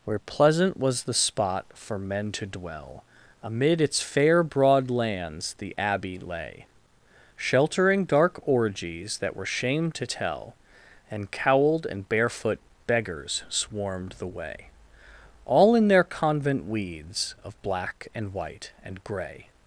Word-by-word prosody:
Where 105 0 -4
pleasant 155 - +3
was 130 -1 0
the 125 - -5
spot - - +1
for 105 -3 -8
men 100 +2 -5
to 110 - -6
dwell, 80 -9 -13 0.4
Amid 135 +9 +1
its 145 -1 +3
fair 160 +4 +4
broad 135 -3 +4
lands 100 -10 -3
the - - -10
abbey 100 -3 -2
lay, - - -11 0.7
Sheltering 185 +8 +3
dark 160 +2 +4
orgies 105 - -1
that - - -5
were 95 - -9
shame 150 +9 -1
to 125 - -6
tell, 125 - -6 0.6
And 100 -2 -8
cowled 145 +4 +3
and 100 0 -8
barefoot 115 +1 0 0.3
beggars 95 - -1
swarmed 95 -3 -4
the - - -8
way, 90 - -12 0.7
All 205 +6 +7
in 220 -3 +5
their 185 -2 +8
convent 150 -5 -1
weeds, 90 -7 -5
of - - -16
black, - - -5
and 105 -4 -7
white, 95 - -9
and 95 +1 -14
gray. - - -9
115 Hz, 135 wpm, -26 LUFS, 95-150 Hz, 0.7 s, their